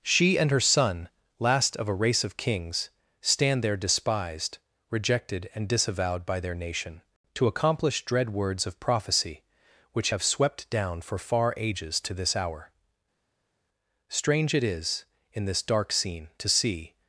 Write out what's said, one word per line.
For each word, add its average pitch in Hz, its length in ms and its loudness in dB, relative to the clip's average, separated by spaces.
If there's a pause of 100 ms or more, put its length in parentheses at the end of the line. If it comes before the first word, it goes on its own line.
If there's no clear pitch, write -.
She 180 360 4
and 151 140 4
her 135 80 4
son, 95 500 2 (300)
last 127 380 2
of 110 100 -2
a 104 60 0
race 113 300 2
of 104 140 -6
kings, 90 520 -4 (320)
stand 139 420 2
there 104 140 2
despised, 95 800 -2 (320)
rejected, 107 640 -2
and 107 160 -4
disavowed 90 560 0
by 92 140 -2
their 90 160 -4
nation, 85 460 -8 (340)
to 127 120 4
accomplish 156 580 0
dread 123 260 2
words 98 340 0
of 95 140 -8
prophecy, - 640 -2 (500)
which - 180 0
have 101 140 0
swept - 460 0
down 92 320 -2
for 95 180 -6
far 117 380 0
ages 92 440 -4
to - 120 -8
this 90 240 -2
hour. 82 340 -6 (1400)
Strange 151 460 2
it 139 100 2
is, 85 420 -4 (260)
in 104 140 -4
this 95 160 -2
dark 107 300 0
scene, 82 360 -4 (100)
to - 100 -4
see 87 460 0 (140)